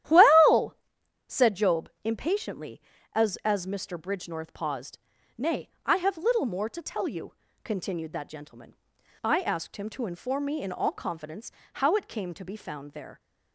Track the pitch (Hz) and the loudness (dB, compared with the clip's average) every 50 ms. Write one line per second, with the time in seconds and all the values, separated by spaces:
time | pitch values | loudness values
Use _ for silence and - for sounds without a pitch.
0 | _ - 311 339 415 539 622 640 640 508 294 220 160 175 _ _ _ _ _ _ | _ 6 8 10 10 10 10 10 8 8 6 4 2 -2 _ _ _ _ _ _
1 | _ _ _ _ _ _ - - 247 226 196 170 208 190 170 165 165 - _ _ | _ _ _ _ _ _ 2 4 4 4 4 2 2 2 2 0 -2 -10 _ _
2 | _ 226 226 - - 330 392 403 - 220 160 - 151 127 113 - _ _ _ _ | _ -4 -4 -2 -2 -2 -2 -2 -4 -8 -10 -10 -10 -12 -12 -16 _ _ _ _
3 | _ _ _ 214 226 208 180 - _ 214 208 196 175 185 196 190 - - 180 165 | _ _ _ 0 0 0 0 -4 _ -2 -2 0 -2 -4 -6 -6 -6 -8 -10 -8
4 | - 180 196 185 - - 165 160 160 - _ - 165 151 143 123 135 - - _ | -4 -6 -6 -6 -6 -8 -8 -8 -8 -10 _ -6 -4 -4 -4 -4 -8 -12 -18 _
5 | _ _ _ _ _ _ _ - 240 330 302 185 - _ _ _ _ - 311 381 | _ _ _ _ _ _ _ -4 -2 -2 -2 -2 -6 _ _ _ _ 0 0 2
6 | 339 392 370 330 320 453 494 466 285 233 175 185 208 226 - 240 - - - 214 | 2 -2 -2 0 0 2 2 2 0 0 -2 -2 -4 -4 -6 -10 -12 -8 -6 -4
7 | 403 302 208 165 - 180 _ _ _ _ _ _ _ - 214 190 - - 180 170 | -4 -4 -4 -6 -10 -10 _ _ _ _ _ _ _ -6 -6 -4 -2 -4 -4 -4
8 | 160 151 156 156 147 - - 147 147 - - 117 123 143 - _ _ _ _ _ | -6 -6 -6 -8 -8 -8 -12 -12 -12 -14 -16 -18 -18 -20 -20 _ _ _ _ _
9 | _ _ _ _ - 220 262 370 - - 190 165 - - - - 196 220 - - | _ _ _ _ -2 0 0 0 0 0 -2 -2 -4 -8 -10 -8 -8 -8 -6 -4
10 | 247 185 175 - - 247 262 285 285 277 294 311 202 190 - - 185 277 - - | -4 -4 -6 -6 -4 -4 -2 -2 -2 -2 -4 -4 -4 -6 -4 -2 -2 -2 -2 -2
11 | - 202 170 165 - 147 156 208 - - _ _ _ _ _ - 269 294 370 427 | -6 -6 -6 -6 -10 -12 -12 -12 -14 -16 _ _ _ _ _ 0 0 2 2 2
12 | - - - - 185 180 165 - 185 170 208 208 - 185 151 143 143 147 _ 151 | -2 -4 -6 -6 -4 -6 -8 -8 -10 -10 -10 -10 -8 -10 -10 -8 -10 -12 _ -12
13 | 131 110 113 _ _ _ _ _ _ _ | -12 -12 -16 _ _ _ _ _ _ _